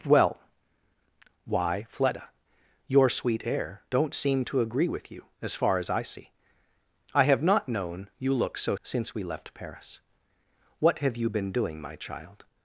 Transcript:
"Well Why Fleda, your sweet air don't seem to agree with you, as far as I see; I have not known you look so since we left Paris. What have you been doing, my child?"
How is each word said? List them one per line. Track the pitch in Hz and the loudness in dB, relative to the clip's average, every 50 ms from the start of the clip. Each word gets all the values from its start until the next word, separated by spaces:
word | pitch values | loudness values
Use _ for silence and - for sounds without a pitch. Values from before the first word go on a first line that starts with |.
| - | 6
"Well | 147 147 139 104 82 - - - _ _ _ _ _ _ _ _ _ _ _ _ _ _ _ - - _ _ _ | 6 6 6 6 4 0 -6 -18 _ _ _ _ _ _ _ _ _ _ _ _ _ _ _ -20 -20 _ _ _
Why | - - 92 87 87 87 98 113 | -2 0 0 2 0 -2 -2 -6
Fleda, | _ - - 135 131 120 - - - _ _ _ _ _ _ _ _ _ _ _ | _ -2 0 0 0 0 -2 -12 -16 _ _ _ _ _ _ _ _ _ _ _
your | - 131 135 135 | 4 6 6 6
sweet | 123 - - - 123 113 110 - | 6 4 2 0 0 0 0 -2
air | 117 131 139 85 78 98 - _ _ | -4 -4 -4 -4 -8 -10 -16 _ _
don't | - 127 156 143 - | 0 0 0 0 -2
seem | - - 143 135 135 123 | -2 0 0 0 0 -2
to | - - 131 | 0 0 0
agree | 117 113 113 131 170 160 | 0 0 0 -2 0 0
with | 95 - - - | -2 -6 -8 -10
you, | 104 - - _ _ _ | -16 -16 -16 _ _ _
as | - 104 - | -8 -8 -4
far | - 131 107 95 | 0 0 2 2
as | 92 90 - | 0 0 -2
I | 95 110 | -4 -4
see; | 120 - - - - _ _ _ _ _ _ _ _ _ _ _ _ _ _ _ _ - - | -4 -6 -10 -10 -12 _ _ _ _ _ _ _ _ _ _ _ _ _ _ _ _ -2 2
I | 143 131 | 2 4
have | 143 139 120 143 | 4 4 2 4
not | 175 202 214 - - | 0 0 0 0 -2
known | 117 104 92 85 85 92 101 - _ | -4 -2 -2 -4 -6 -8 -10 -12 _
you | _ 131 131 135 | _ -2 0 2
look | 123 101 87 - | 2 0 0 0
so | - - - 104 95 _ | -4 -2 -2 -2 -2 _
since | - - 123 110 - - | -4 -4 -2 -4 -2 -4
we | 110 95 | -6 -4
left | 87 80 78 _ - _ | -4 -6 -8 _ -16 _
Paris. | - 90 80 78 - - - - - _ _ _ _ _ _ _ _ _ _ _ _ _ _ _ _ | -12 -12 -12 -12 -14 -16 -16 -16 -18 _ _ _ _ _ _ _ _ _ _ _ _ _ _ _ _
What | 147 165 170 - | 2 2 2 2
have | 143 139 117 | -2 -2 0
you | 117 117 113 | 0 -2 0
been | 101 104 98 98 | 0 0 -2 0
doing, | 95 123 110 85 78 78 | 0 -2 -2 -2 -4 -8
my | 73 73 78 | -10 -10 -10
child?" | - - - 73 71 78 90 101 _ - _ _ _ | -12 -10 -10 -10 -10 -10 -14 -18 _ -20 _ _ _